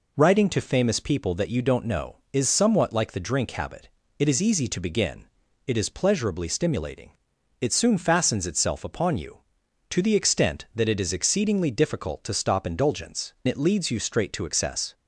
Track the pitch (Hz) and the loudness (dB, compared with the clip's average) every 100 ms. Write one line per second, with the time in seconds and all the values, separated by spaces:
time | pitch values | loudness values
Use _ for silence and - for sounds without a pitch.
0 | _ - 156 196 202 139 - 131 120 104 | _ 4 6 6 4 0 0 2 2 0
1 | - 139 95 87 82 120 123 123 113 87 | 0 0 0 -2 -2 0 2 0 0 -4
2 | 62 - _ 139 135 - 208 202 123 110 | -4 -14 _ -2 0 2 4 4 2 0
3 | 110 - 87 135 113 - 71 - - _ | -2 -4 -2 -2 -2 -4 -8 -8 -20 _
4 | _ _ 147 127 208 185 117 - 87 82 | _ _ 0 2 2 2 -2 -2 -4 -2
5 | 90 57 - _ _ _ - 113 95 - | -2 -4 -20 _ _ _ -4 -2 -2 0
6 | 190 196 113 85 85 - 170 120 73 67 | 0 2 -2 -4 -6 -2 0 -2 -4 -10
7 | - _ _ _ _ _ 123 - 240 196 | -20 _ _ _ _ _ -2 2 2 2
8 | - 170 - 107 85 - 98 71 87 - | 2 2 2 -2 -4 -2 -2 -2 -8 -2
9 | 175 117 69 - _ _ _ _ _ - | -2 -2 -6 -16 _ _ _ _ _ -2
10 | 208 208 - - 113 71 - 110 110 104 | 2 2 2 2 0 0 -8 -2 0 0
11 | 87 90 - 196 208 202 165 107 151 - | -2 -2 0 0 0 0 0 0 0 0
12 | 92 71 - 98 - 98 90 82 143 110 | -6 -8 -6 -4 0 0 -2 0 0 0
13 | - - - _ 127 123 156 208 160 113 | -10 -10 -12 _ -4 0 0 2 0 -2
14 | - 120 98 - 85 - 73 67 - - | 0 -2 -2 -4 -4 -2 -4 -4 -8 -10